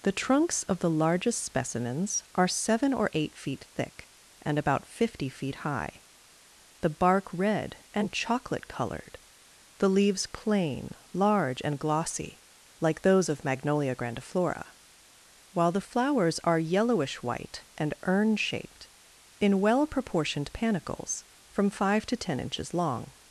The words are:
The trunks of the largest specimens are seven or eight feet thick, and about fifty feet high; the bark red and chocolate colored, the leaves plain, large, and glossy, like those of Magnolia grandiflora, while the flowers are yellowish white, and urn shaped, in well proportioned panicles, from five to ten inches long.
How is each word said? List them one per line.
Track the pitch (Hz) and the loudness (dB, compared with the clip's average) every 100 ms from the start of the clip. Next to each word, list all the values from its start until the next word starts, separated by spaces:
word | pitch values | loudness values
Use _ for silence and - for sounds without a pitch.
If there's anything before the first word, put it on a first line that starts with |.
The | 196 | -2
trunks | 196 - 277 339 - | -2 2 2 2 0
of | - 185 | -2 0
the | 175 | 0
largest | 156 160 180 240 - | 2 2 2 0 -2
specimens | - 131 123 120 120 131 202 - - | -4 -4 -4 -4 -4 -4 -2 -4 -4
are | - 180 | 0 0
seven | - - 226 277 | 0 0 2 2
or | 247 214 | 2 0
eight | 156 151 - | 0 -2 -6
feet | - 135 - | -8 -8 -8
thick, | - - - - - - - | -6 -6 -8 -20 -20 -20 -8
and | - 147 | -2 0
about | 147 135 - | 2 0 -2
fifty | - 233 - 135 | -2 -2 -2 -8
feet | - 135 131 | -6 -8 -6
high; | 156 131 76 - - - - - - - - - | -6 -4 -6 -10 -20 -20 -20 -20 -20 -20 -20 -2
the | 170 | -2
bark | 151 180 190 - | 2 4 4 0
red | 170 202 190 - - - | -2 0 0 -4 -12 -6
and | 208 202 | -2 -2
chocolate | - - 240 - - - | -4 -2 -2 -2 -6 -6
colored, | - 117 - - - - - - - - - | -6 -6 -6 -12 -20 -20 -20 -20 -20 -20 0
the | 196 | 4
leaves | 190 202 190 | 6 4 2
plain, | - - - 208 165 120 - - - | -6 -6 -2 0 0 -4 -8 -14 -8
large, | 175 202 208 139 127 | 0 2 4 2 -2
and | - 143 | -4 -2
glossy, | 156 151 165 - 147 - - - - - | 0 0 -2 -6 -10 -14 -20 -20 -20 -2
like | 160 160 | 0 4
those | 190 190 165 | 6 6 4
of | 147 | -2
Magnolia | 143 131 147 147 139 | -2 -2 0 0 0
grandiflora, | 123 120 117 - 185 170 - - - - - - - - - - | -2 -6 -8 -4 0 0 -2 -10 -18 -20 -20 -20 -20 -20 -20 -6
while | 175 170 | 2 2
the | 190 - | 2 -2
flowers | 240 262 277 165 - | 0 2 4 2 2
are | 170 165 160 | 2 2 2
yellowish | 185 233 220 135 - | 2 2 2 0 -4
white, | 120 113 - - - - | -4 -6 -8 -14 -18 -4
and | 147 - | -4 -2
urn | - 190 220 | 2 4 4
shaped, | 208 - 117 - - - - - - - - | 2 -2 -4 -10 -18 -20 -20 -20 -20 -20 0
in | 202 196 | 4 4
well | 202 247 | 4 4
proportioned | 302 - - 170 151 151 143 | 2 -2 -2 -2 0 -4 -6
panicles, | - 226 185 - - - - - - - | -2 -2 -2 -4 -8 -8 -8 -10 -20 -8
from | - 202 | 0 0
five | - 196 214 - | 2 2 2 0
to | 233 | -4
ten | - 123 | -2 -4
inches | - - - | -4 -6 -4
long. | 170 170 113 113 - - | -2 0 -2 -8 -18 -20